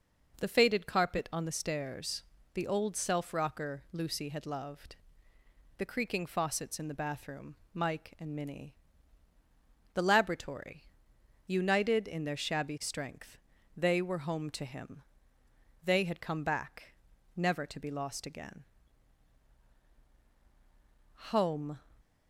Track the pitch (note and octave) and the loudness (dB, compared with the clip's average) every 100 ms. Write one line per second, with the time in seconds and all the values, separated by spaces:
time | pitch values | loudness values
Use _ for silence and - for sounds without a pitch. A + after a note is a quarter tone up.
0 | _ _ _ - G3 - A#3 G#3 - G3 | _ _ _ -6 2 6 8 6 2 2
1 | F3 F3 - E3 E3 - - D3+ C3+ A#2+ | 4 0 -2 -4 -2 -2 -2 -2 -4 -6
2 | - - - - - - - G3+ G#3 - | -6 -6 -10 -20 -8 -6 0 2 0 -2
3 | - F3+ E3+ E3+ D#3 - D3 C#3 - E3 | 2 0 2 0 0 -2 -6 -6 -10 -4
4 | E3 - D3 D3 D3 C#3+ C#3 D3 - - | -4 -2 -4 -6 -4 -6 -6 -10 -16 -20
5 | - - - - - - - - F#3+ - | -20 -20 -20 -20 -20 -20 -20 -10 -4 -2
6 | A#3 F#3+ E3+ - D#3+ - C#3+ - D#3 D3 | -2 -2 -2 0 0 -2 -6 -6 -6 -4
7 | D3 C#3+ - C#3 C#3+ D3 - E3+ E3+ D#3+ | -4 -4 -8 -12 -14 -16 -12 -2 -2 -2
8 | - - D#3+ D3 C#3+ - C#3+ - _ - | -10 -12 -6 -6 -6 -8 -14 -18 _ -20
9 | - - - - _ _ _ - _ - | -20 -20 -20 -20 _ _ _ -20 _ 2
10 | F3+ G#3+ F#3+ E3+ - C#3 - D#3+ - - | 8 6 6 -4 -6 -10 -12 -16 -20 -20
11 | - - - - - F#3 F#3 G3 G#3 A3+ | -20 -20 -20 -20 -2 2 4 4 6 2
12 | G3+ E3 D3 D3 - D#3 D3 D3+ - - | 2 -4 -2 -2 0 0 0 -4 -4 -6
13 | C3+ - - - _ - _ - F3 F3 | -8 -10 -20 -20 _ -20 _ 2 4 4
14 | F3+ F3+ D3 D#3+ D3+ - C#3 C3 - D3 | 2 -2 0 -2 -2 -4 -6 -8 -10 -14
15 | - - - _ _ - - - E3+ F#3 | -18 -20 -20 _ _ -20 -20 -4 4 4
16 | F3+ E3+ - D#3+ D3+ D3 - - - - | 4 -2 -2 0 2 0 -2 -14 -20 -20
17 | - - - - F3+ E3+ D3 D3 D3 C#3+ | -20 -20 -10 2 2 2 -4 -6 -4 -4
18 | C#3 - C#3+ D#3 D2 - - - _ _ | -4 -6 -10 -10 -12 -12 -20 -20 _ _
19 | - _ _ - _ - - - _ - | -20 _ _ -20 _ -20 -20 -20 _ -20
20 | - - _ _ - - - - - _ | -20 -20 _ _ -20 -20 -20 -20 -20 _
21 | - - - A3+ F3+ D3+ D3 C#3 - - | -20 -18 2 4 4 2 -4 -8 -14 -20
22 | _ _ | _ _